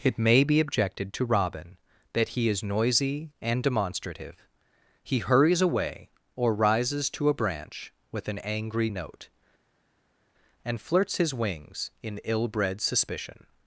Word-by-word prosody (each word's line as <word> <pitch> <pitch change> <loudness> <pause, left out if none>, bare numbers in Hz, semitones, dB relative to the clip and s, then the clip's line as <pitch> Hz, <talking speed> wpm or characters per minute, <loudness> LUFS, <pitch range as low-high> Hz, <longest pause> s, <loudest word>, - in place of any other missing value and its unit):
It 130 - +2
may 115 +4 +7
be 150 +1 +4
objected 105 -9 -1
to 130 - -1
Robin 90 -6 -1 0.4
that 115 -1 +1
he 120 -2 0
is 105 -1 -1
noisy 125 +9 +1
and 115 +2 -1
demonstrative; 110 -9 -3 0.6
he 130 - -1
hurries 145 +9 +5
away 180 -2 -1 0.3
or 120 -3 +1
rises 120 +7 +2
to 150 - +1
a 145 - +2
branch 90 -9 -5 0.2
with - - -7
an 105 -1 -4
angry 110 +2 -2
note, 95 -6 -9 1.4
and 120 -1 -4
flirts 185 - +1
his 165 -6 +1
wings 100 - -4
in 105 -2 -8
ill 115 +1 0
bred 105 -3 -2
suspicion. - - 0
115 Hz, 140 wpm, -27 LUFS, 105-135 Hz, 1.4 s, may